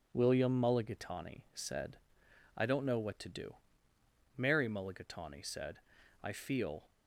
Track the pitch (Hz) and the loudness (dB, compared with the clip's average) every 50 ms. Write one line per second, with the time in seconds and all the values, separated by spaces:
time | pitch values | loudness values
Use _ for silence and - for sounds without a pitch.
0 | _ _ - 123 120 123 127 127 127 127 127 127 123 120 123 120 110 113 104 - | _ _ 2 4 6 6 8 6 6 4 4 4 6 6 4 4 2 -2 -8 -8
1 | - - 90 85 82 85 - - - _ _ - - - 65 71 71 - - - | -6 -8 -6 -6 -6 -10 -12 -14 -18 _ _ -10 -8 -4 -4 -4 -4 -6 -10 -16
2 | _ _ _ _ _ _ - - - - _ - 110 117 135 147 135 135 123 117 | _ _ _ _ _ _ -20 -20 -20 -20 _ -2 0 2 2 2 2 2 2 2
3 | 107 104 98 _ - 101 - - - - - - _ _ _ _ _ _ _ _ | 0 -2 -4 _ -12 -10 -8 -8 -8 -8 -12 -16 _ _ _ _ _ _ _ _
4 | _ _ _ _ _ _ _ 127 127 135 156 156 131 113 107 101 95 95 92 - | _ _ _ _ _ _ _ -2 2 2 4 4 2 0 -2 -4 -4 -6 -8 -10
5 | - - - - 82 76 71 71 - - - - 71 73 - - _ _ _ - | -12 -12 -10 -10 -10 -10 -10 -10 -10 -8 -8 -6 -6 -8 -8 -12 _ _ _ -20
6 | - - _ _ - 104 101 - - - 139 127 104 78 76 87 - _ _ _ | -20 -20 _ _ -8 -8 -8 -8 -4 -2 0 0 0 -2 -4 -8 -12 _ _ _
7 | _ | _